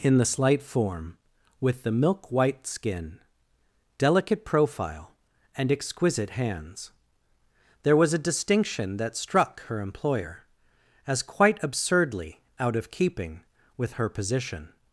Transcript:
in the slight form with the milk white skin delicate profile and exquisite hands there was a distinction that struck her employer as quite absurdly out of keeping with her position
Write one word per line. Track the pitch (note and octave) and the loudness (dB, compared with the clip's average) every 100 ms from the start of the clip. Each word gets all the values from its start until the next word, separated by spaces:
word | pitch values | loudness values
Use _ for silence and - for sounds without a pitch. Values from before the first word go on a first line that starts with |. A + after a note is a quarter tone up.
in | C#3 C3 | 6 4
the | |
slight | A#2 - C3 C#3+ | 4 2 2 2
form | C3 B2+ G#2 F2 E2 - _ _ _ _ | 0 -2 -2 -4 -10 -14 _ _ _ _
with | C3 B2+ | -2 -2
the | A2+ | -2
milk | A2+ D3+ F#3+ - | 2 2 0 -2
white | B2 C3 C3+ | 0 0 0
skin | - - A2 F2 D#2+ - _ _ _ _ _ _ _ - | -12 -8 -6 -6 -10 -14 _ _ _ _ _ _ _ 0
delicate | C#3 F#3 F#3 A3 | 2 2 2 -4
profile | - D#3 D3 - E2+ D#2 D#2 _ _ _ _ - | 0 2 2 0 -8 -8 -18 _ _ _ _ -4
and | C3 | 0
exquisite | C#3 - - F3 C3 G#2 | 0 -2 0 0 0 -4
hands | A#2+ A#2+ F2 D#2 F#2 - _ _ _ _ _ _ _ _ _ | -4 -4 -4 -10 -16 -18 _ _ _ _ _ _ _ _ _
there | C#3+ D3+ | 4 6
was | D#3 | 6
a | E3 | 2
distinction | D#3+ - - G#3 G3+ - F#2+ G2+ | -2 -4 0 2 2 -4 -6 -4
that | A2+ - | -6 -6
struck | - F#3+ - - | 0 2 2 -4
her | - A2 | -8 -6
employer | G2 - D3 B2+ E2 E2+ _ _ _ _ _ _ | -6 -4 -2 -2 -4 -14 _ _ _ _ _ _
as | - C3+ | -6 -6
quite | - - G3+ G#3+ | -6 2 2 4
absurdly | D3 - - F3+ D#3 G2+ D#2 - _ - | -4 -4 0 2 2 -4 -10 -14 _ -4
out | B2 A2+ | -2 -2
of | - | -6
keeping | - F3+ C#3 E2+ E2 _ _ _ - | -2 -2 -2 -10 -10 _ _ _ -6
with | A#2+ | -6
her | - A2 | -2 -4
position | - G2 B2+ B2 E2 D#2 _ _ | -4 -2 -4 -4 -12 -14 _ _